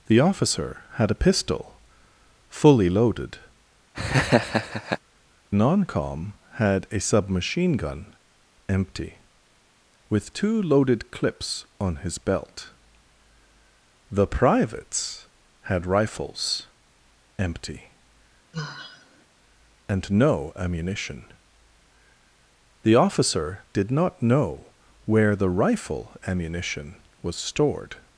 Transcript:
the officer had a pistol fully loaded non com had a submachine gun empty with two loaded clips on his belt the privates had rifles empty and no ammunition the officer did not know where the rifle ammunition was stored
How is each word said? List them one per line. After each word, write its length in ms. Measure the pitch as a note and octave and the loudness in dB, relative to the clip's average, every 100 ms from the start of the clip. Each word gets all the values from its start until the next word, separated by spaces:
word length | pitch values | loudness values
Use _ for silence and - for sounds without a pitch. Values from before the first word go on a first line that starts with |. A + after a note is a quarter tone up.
| - | 4
the 120 | A2 | 4
officer 640 | E3 F#3+ - - C2 - - | 4 2 -2 -2 -6 -10 -14
had 180 | - G#2+ | -2 0
a 100 | G#2+ | 2
pistol 600 | F3+ G3 - D#2+ - - - _ _ _ _ _ _ | 2 2 -2 -6 -6 -20 -20 _ _ _ _ _ _
fully 400 | - D#3 C3 F2+ | 4 6 8 4
loaded 480 | F#2 A#2 F2 B1 - - _ _ _ _ - - C3+ - A3+ - A2 - - - - _ _ _ _ _ | 4 2 0 -8 -12 -20 _ _ _ _ -10 -2 0 4 2 2 -4 -4 -14 -6 -8 _ _ _ _ _
non 320 | G2+ A#2 G3 | 2 4 2
com 500 | F3+ F#2 C#2 C#2+ F#2+ - _ | 0 -4 -6 -8 -10 -14 _
had 340 | - G#2 F#2+ - | 0 2 2 -2
a 100 | G#2 | -6
submachine 720 | - G#2+ F#2+ F#2 - - F3+ | 0 0 2 -2 -2 -2 0
gun 420 | B2 D#2 C#2 F#2+ _ _ _ _ _ - | 0 -4 -8 -16 _ _ _ _ _ -2
empty 500 | F#2+ F#2 - D#2+ - _ _ _ _ _ _ _ _ _ | -2 -2 -6 -12 -12 _ _ _ _ _ _ _ _ _
with 240 | G#2+ - | -2 -2
two 280 | - G#3 A3+ | -4 0 0
loaded 500 | F#3 C#3+ C3 A#2 - | 4 4 4 0 -2
clips 540 | - - - - - - _ | -4 -4 -4 -10 -10 -12 _
on 160 | G2 D#2 | -4 -4
his 220 | F2 - | -6 -6
belt 540 | - F#2 - - - _ _ _ _ _ _ _ _ _ _ _ _ _ _ | -2 -2 -4 -18 -20 _ _ _ _ _ _ _ _ _ _ _ _ _ _
the 160 | G2 G2+ | 0 0
privates 1000 | - B2+ A#3+ C#3 - - - - - - _ _ _ | 2 2 2 0 -6 -8 -8 -8 -12 -20 _ _ _
had 240 | - F#2 F2+ | -4 -4 0
rifles 800 | G2 G#2+ - C#2+ - - - - _ _ _ _ _ _ - | 0 0 -4 -10 -8 -6 -6 -10 _ _ _ _ _ _ -6
empty 560 | F2+ D#2+ - C#2+ - _ _ _ _ _ _ D#3+ D3+ D3 - - _ _ _ _ _ _ _ _ - | -4 -4 -12 -14 -16 _ _ _ _ _ _ -12 -12 -14 -18 -20 _ _ _ _ _ _ _ _ -4
and 220 | G2 - | -4 0
no 420 | G2+ D3 F#2 C#2+ - | 2 4 2 -4 -6
ammunition 760 | F2+ E2+ F2 G#2 - A#1+ - - _ _ _ _ _ _ _ _ _ _ _ _ _ _ | -6 -4 -4 -6 -8 -12 -16 -20 _ _ _ _ _ _ _ _ _ _ _ _ _ _
the 140 | A2+ A#2 | 4 6
officer 680 | F#3+ - - F#2+ D2+ G2 _ | 6 2 0 0 -4 -10 _
did 200 | G#2+ G2+ | -4 0
not 300 | C#3 F3+ - | 0 -2 0
know 480 | A#2 C3+ G2 C#2 - _ _ _ - | 2 2 0 -6 -16 _ _ _ 2
where 300 | G#2+ G#2+ G2+ | 4 4 2
the 140 | F#2+ | 0
rifle 680 | F2+ E3 A#3+ - C2+ - - - | 2 2 0 -4 -8 -8 -10 -4
ammunition 760 | F2+ E2 E2+ - - D2 - _ _ | -4 -4 -6 -6 -10 -12 -18 _ _
was 140 | F2 - | -10 -8
stored 640 | - - D3 F2 - - _ | -8 0 0 0 -10 -18 _